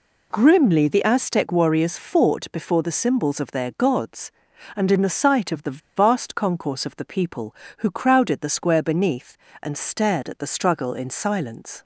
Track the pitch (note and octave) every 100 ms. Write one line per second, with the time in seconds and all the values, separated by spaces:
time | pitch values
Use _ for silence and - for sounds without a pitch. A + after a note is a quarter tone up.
0 | _ _ _ - C4 F4+ B3+ D#3+ D3+ G3
1 | G#3+ B3 - A3 - F3 E3 D#3+ E3+ -
2 | - F4 F#3+ - - E3 - E3+ E3 -
3 | A#3+ B3+ D3+ C#3+ C#3 C3+ B2 - C4 A#3
4 | A2+ - - _ _ _ - - F#3+ F#3+
5 | F#3+ - C#4 C4+ F#3+ D#3 D3+ C3+ _ -
6 | G#3 B3 - - G3 E3+ D3+ C3 - -
7 | D3 - F3 - A2 - - - G#3+ -
8 | C4 C4 A#3+ D3 - - F3 D#3+ D3+ D#3+
9 | G3+ B2+ - _ _ - - C#3+ - -
10 | G#3+ E3+ - - C#3+ - F#3 E3 B2 A#2
11 | C3 - G3+ G3+ B2 A2+ - -